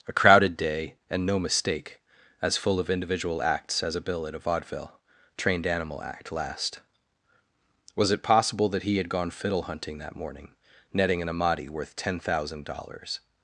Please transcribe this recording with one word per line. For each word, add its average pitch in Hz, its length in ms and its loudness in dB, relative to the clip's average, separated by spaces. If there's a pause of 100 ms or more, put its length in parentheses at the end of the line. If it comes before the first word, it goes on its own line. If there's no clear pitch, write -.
A - 60 -10
crowded 98 440 8
day, 80 380 -4 (160)
and 90 160 0
no 98 100 2
mistake, 85 600 -4 (420)
as 90 160 0
full 95 220 2
of 85 100 -2
individual 87 540 -2
acts 76 400 0
as 80 120 -4
a 87 60 -4
bill 85 260 -4
at 76 80 -8
a 80 40 -10
vaudeville, 80 600 -6 (380)
trained 87 300 0
animal 82 360 -4
act - 300 -10
last. 73 480 -6 (1160)
Was 101 140 2
it 98 120 0
possible 107 480 4
that 92 140 -2
he 101 120 2
had 87 140 -2
gone 87 200 -2
fiddle 95 340 -2
hunting 78 340 -8
that 76 180 -12
morning, 71 380 -12 (400)
netting 95 260 4
an 85 80 -4
Amati 85 400 0
worth 76 280 -8
ten 92 220 -4
thousand 78 460 -4
dollars? - 560 -10 (240)